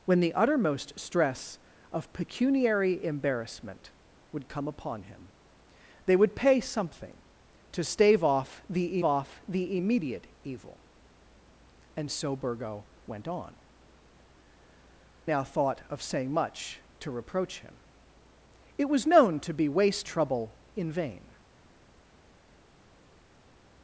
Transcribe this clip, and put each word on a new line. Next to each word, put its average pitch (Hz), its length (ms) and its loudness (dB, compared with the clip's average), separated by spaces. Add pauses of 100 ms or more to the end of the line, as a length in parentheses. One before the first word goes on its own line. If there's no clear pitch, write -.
When 180 140 4
the 170 140 2
uttermost 202 640 0
stress - 600 -2 (320)
of - 220 -6
pecuniary 220 880 2
embarrassment 131 880 -4 (400)
would 143 180 -10
come 143 180 -6
upon 131 360 -8
him, 95 280 -20 (760)
they 185 100 6
would 196 200 6
pay 269 240 6
something - 580 -6 (540)
to 175 120 -4
stave 208 400 6
off 139 440 0
the 175 360 -2
off 139 420 0
the 185 300 -2
immediate 175 520 -2 (160)
evil. 123 380 -14 (1120)
And 151 160 -6
so 139 240 -4
Burgo 113 500 -6 (200)
went 107 220 -10
on. 113 280 -8 (1700)
Now 143 200 0
thought 139 440 -2
of 139 140 -10
saying 135 300 -4
much - 480 -4 (200)
to 160 100 -10
reproach 135 500 -6
him. - 180 -20 (1000)
It 285 120 0
was 277 180 2
known 247 340 6
to 165 140 -6
be 147 140 0
waste 190 400 2
trouble 127 500 -2 (200)
in 165 160 -4
vain. 147 400 -6 (2500)